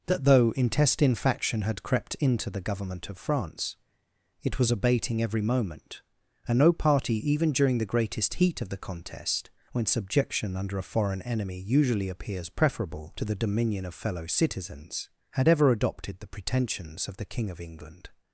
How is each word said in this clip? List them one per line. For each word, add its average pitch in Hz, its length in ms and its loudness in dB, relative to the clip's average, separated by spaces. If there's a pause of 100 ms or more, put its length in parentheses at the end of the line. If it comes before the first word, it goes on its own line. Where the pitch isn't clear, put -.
That 135 160 0
though 127 320 8
intestine 135 600 4
faction - 460 -2
had 104 220 -2
crept - 360 -2
into 123 300 2
the 95 120 -4
government 95 480 -6
of 95 100 -10
France, 104 580 -4 (640)
it - 180 -2
was 120 120 2
abating 117 500 2
every 110 200 0
moment; 107 640 -2 (440)
and 120 120 4
no 160 140 8
party, 139 420 2 (160)
even 151 200 2
during 131 280 2
the 110 140 -2
greatest 117 420 0
heat 180 260 2
of 95 80 -4
the 98 80 -6
contest, - 760 -8 (220)
when 117 140 0
subjection 101 680 0
under 98 220 -4
a 92 120 -6
foreign 98 320 0
enemy 104 380 -4
usually 110 500 2
appears 92 400 -6
preferable 80 640 -2
to - 100 -2
the 104 100 -2
dominion 104 500 0
of 87 100 -10
fellow 90 320 -6
citizens, - 840 -4 (220)
had 131 160 2
ever 151 240 6
adopted - 480 -2
the 95 80 -12
pretensions 98 800 -4
of 92 100 -10
the - 80 -6
king 110 240 -4
of 87 120 -10
England. 82 480 -14 (240)